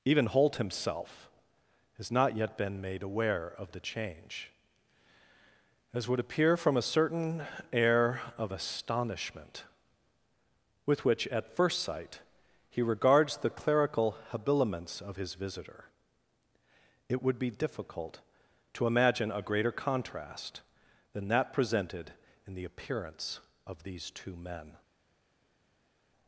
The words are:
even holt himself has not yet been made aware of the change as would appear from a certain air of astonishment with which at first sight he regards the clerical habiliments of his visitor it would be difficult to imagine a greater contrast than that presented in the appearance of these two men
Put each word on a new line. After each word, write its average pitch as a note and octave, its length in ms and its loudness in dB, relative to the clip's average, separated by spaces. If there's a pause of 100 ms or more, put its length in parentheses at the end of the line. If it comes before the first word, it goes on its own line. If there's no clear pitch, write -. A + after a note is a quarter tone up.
even C#3+ 200 6
holt C3 300 4
himself - 720 -4 (680)
has G#2+ 140 -8
not B2 240 4
yet A2 220 -2
been G2 240 -2
made F#2+ 220 -6
aware G2 540 -2
of F#2+ 140 -10
the F#2 80 -12
change - 720 -10 (1400)
as A#2+ 140 -2
would B2 120 2
appear D#3 380 4
from D3+ 180 4
a A#2+ 120 2
certain D#3+ 560 0 (280)
air A#2+ 480 4 (160)
of G#2+ 160 -4
astonishment - 1120 -6 (1200)
with D3 180 2
which A#2+ 220 4
at - 280 -4
first F3+ 300 2
sight E2 380 -8 (480)
he - 120 -2
regards C3 580 4
the A#2 100 0
clerical D3 680 2 (140)
habiliments G#2 720 0
of F#2+ 160 -10
his F#2 180 -6
visitor F#2 540 -8 (1200)
it B2 140 0
would B2+ 160 2
be B2 140 0
difficult - 680 -6 (520)
to A#2+ 160 0
imagine A#2 420 4
a G2+ 120 -4
greater G#2 280 0
contrast - 920 -6 (500)
than G2 160 -6
that A#2+ 240 2
presented G2+ 640 -2 (340)
in G2 60 -12
the F#2 100 -8
appearance - 760 -8 (260)
of F2+ 200 -12
these F2+ 260 -10
two - 240 -12
men E2+ 420 -12 (1500)